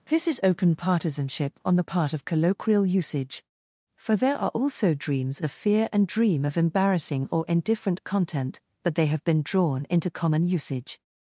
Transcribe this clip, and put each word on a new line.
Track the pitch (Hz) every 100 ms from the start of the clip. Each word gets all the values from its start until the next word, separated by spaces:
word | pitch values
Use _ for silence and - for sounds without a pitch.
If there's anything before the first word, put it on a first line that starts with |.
| -
This | 320 339
is | 262
open | 190 180 180
partisanship | 165 175 175 165 143 135 - 139 _
on | 190 180
the |
part | 170 180 151
of | 151 -
colloquial | 156 170 190 - 208 190
usage. | 185 160 143 135 - _ _ _ _ _ _
For | - 208
there | 254 285
are | 202
also | 220 277 - 185
dreams | 147 - 139 131 135
of | 151
fear | - 208 208 220
and | 208 196
dream | 220 226 151 147
of | 170
embarrassing | 165 190 196 180 - 135 135
or | 165 160
indifferent | 170 185 220 - 175
content, | - 196 175 143 131 - _ _
but | 170 156
they | 151
have | 151
been | - 156
drawn | 147 196 170 131 143
into | 170 165
common | - 165 156 175
usage. | 175 - 131 - - _ _